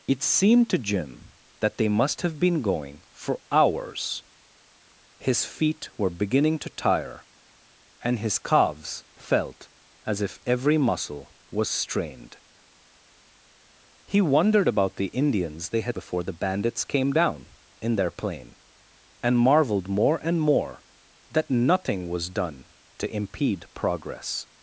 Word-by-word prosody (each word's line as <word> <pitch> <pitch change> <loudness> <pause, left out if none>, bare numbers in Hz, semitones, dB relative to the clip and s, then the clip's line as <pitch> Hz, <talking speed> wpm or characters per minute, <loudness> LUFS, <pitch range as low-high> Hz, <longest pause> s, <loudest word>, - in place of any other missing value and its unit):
It 135 0 +1
seemed 235 +4 +6
to - - +2
Jim 95 - -4 0.3
that 105 -1 0
they 110 - +2
must 115 +7 +1
have 165 -4 -2
been 175 -2 +3
going 75 - -3
for - - -5
hours. - - +1 1.0
His 130 -2 +1
feet 155 0 -2
were 100 -4 0
beginning 130 - +1
to - - -7
tire - - -1 0.8
and 120 +1 +1
his 110 -1 0
calves 75 0 +1
felt - - -2 0.4
as 105 -1 -1
if 100 - -5
every 125 +5 +3
muscle 95 - -1 0.2
was - - -1
strained. - - -3 1.7
He 200 +1 +3
wondered 200 +6 +4
about 95 -1 +2
the 95 -1 -3
Indians 90 - -1
they 115 - 0
had 120 0 -4
before 90 -4 -5
the 95 - -6
bandits 100 +7 -2
came 140 -1 +1
down 135 - +1 0.3
in 115 0 0
their 90 -3 +1
plane 80 - -8 0.7
and 120 0 +3
marveled 120 - +4
more 105 +11 +2
and 165 +1 +1
more 150 -2 +1 0.5
that 155 -2 0
nothing 120 - +2
was 85 0 -3
done 80 -8 -5 0.3
to - - -5
impede 105 - -2
progress. - - -4
115 Hz, 135 wpm, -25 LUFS, 90-145 Hz, 1.7 s, seemed